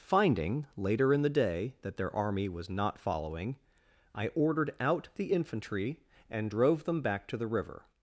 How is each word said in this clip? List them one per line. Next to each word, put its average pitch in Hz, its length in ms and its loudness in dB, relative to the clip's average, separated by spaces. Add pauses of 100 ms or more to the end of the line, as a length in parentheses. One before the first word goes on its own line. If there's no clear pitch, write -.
Finding, 143 640 2 (100)
later 113 380 2
in 143 80 4
the 147 80 2
day, 117 540 0
that 98 120 -6
their 95 200 -4
army 101 340 0
was 87 220 -8
not 101 260 -2
following, 82 600 -4 (560)
I 107 140 -4
ordered 151 500 0
out 143 340 0
the 196 180 -4
infantry 120 720 -2 (260)
and 107 220 -4
drove 127 380 2
them 170 160 -2
back 101 260 -2
to 127 100 -8
the 110 120 -4
river. 104 340 -4 (200)